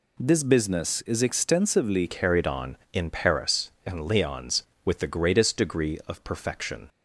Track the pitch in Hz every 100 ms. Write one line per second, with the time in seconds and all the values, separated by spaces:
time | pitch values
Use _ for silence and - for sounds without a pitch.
0 | _ - 127 165 135 127 101 87 78 -
1 | - 113 123 - - 170 208 202 117 95
2 | 87 - 92 87 78 67 65 - _ 95
3 | 82 - 90 71 - - - _ - 87
4 | 76 107 78 67 64 - - _ - 87
5 | 76 87 85 104 110 - 90 82 78 80
6 | - 82 - 87 - - - 57 52 _